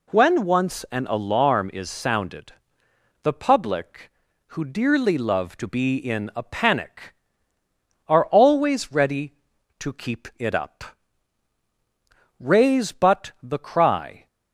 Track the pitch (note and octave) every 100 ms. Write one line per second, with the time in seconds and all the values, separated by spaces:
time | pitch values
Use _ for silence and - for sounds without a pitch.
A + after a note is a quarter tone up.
0 | _ G3+ C#4+ F4+ F3+ F3+ F#3 - - B2+
1 | C3 G#2+ G2+ A2 C#3 A#2 F#2+ F#2+ F#2 -
2 | C3 A2 F2+ D#2 - _ _ _ _ _
3 | _ _ D3+ C#3+ - C4 A#2 F2 - -
4 | - _ _ _ _ - C#3+ C#3 C4 D4
5 | A#3+ D#3 A2+ F#2+ F2+ - A2+ B2 C3 C3
6 | B2 A2 G#2 A#2 - - A#3 D3 E2 -
7 | - _ _ _ _ _ _ _ _ _
8 | - D#3+ - G3 C4+ D4 D4 C4 - D3
9 | C#3 C#3+ D3 _ _ _ _ _ C#3+ -
10 | - A#2 - _ A2+ F#2 C#2+ _ - _
11 | _ _ _ _ _ _ _ _ _ _
12 | _ _ _ _ B2+ G3+ C4+ C4 G#3 -
13 | F3+ G3 - _ B2 C#3+ - E3+ E3 F2+
14 | C2+ G1+ _ _ _